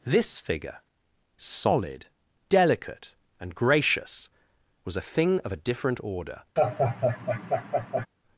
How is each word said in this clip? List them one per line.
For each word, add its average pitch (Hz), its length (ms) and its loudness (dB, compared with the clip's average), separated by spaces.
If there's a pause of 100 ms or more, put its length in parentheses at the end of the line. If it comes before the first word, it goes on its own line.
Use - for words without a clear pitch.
This 190 360 2
figure, - 380 -6 (600)
solid, 98 680 0 (420)
delicate 165 640 4 (260)
and 90 160 -10
gracious, - 760 2 (560)
was 90 100 -6
a 92 60 0
thing 180 400 0
of 92 120 -6
a 85 60 -4
different 120 460 -2
order. 90 400 -8 (2000)